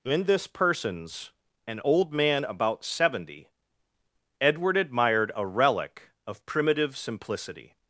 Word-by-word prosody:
In 150 +8 0
this 195 -2 +1
persons, 90 - -3 0.4
an 110 -1 -8
old 155 +3 +2
man 150 -1 +2
about 110 -1 -3
seventy, 85 - -2 0.9
Edward 170 +7 +3
admired 120 - +2
a 105 -2 -3
relic 125 +8 0 0.2
of - - -12
primitive 150 -2 0
simplicity. 110 -7 -9
140 Hz, 115 wpm, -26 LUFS, 110-160 Hz, 0.9 s, Edward